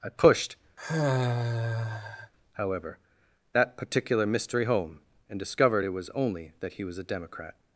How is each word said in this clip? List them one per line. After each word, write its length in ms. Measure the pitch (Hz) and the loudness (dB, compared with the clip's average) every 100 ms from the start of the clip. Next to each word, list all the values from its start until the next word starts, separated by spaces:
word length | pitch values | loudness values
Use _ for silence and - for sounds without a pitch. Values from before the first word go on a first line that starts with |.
I 60 | 113 | -10
pushed, 460 | - 165 117 - - _ - - 160 143 131 123 120 117 117 113 113 113 110 107 - - _ _ | 6 6 6 -2 -12 _ -16 -4 0 2 2 2 0 0 -2 -2 -2 -4 -6 -10 -16 -20 _ _
however, 460 | - 98 92 80 - _ _ _ _ _ | -6 -2 -2 -6 -14 _ _ _ _ _
that 240 | 120 123 - | 2 2 0
particular 480 | - 131 - 117 | -2 -2 2 2
mystery 400 | 104 117 - 123 | 2 0 0 -2
home 360 | 117 110 82 76 _ _ _ | 2 0 0 -10 _ _ _
and 100 | 101 | -10
discovered 460 | 95 - 131 107 | -8 2 4 4
it 80 | 98 | 0
was 200 | 92 87 | -4 -6
only 420 | 131 131 87 80 _ | -2 -2 -2 -10 _
that 140 | 92 | -10
he 100 | - | -8
was 140 | 95 87 | -8 -8
a 60 | |
Democrat. 520 | 90 95 82 - 82 - _ | -6 -8 -8 -12 -14 -16 _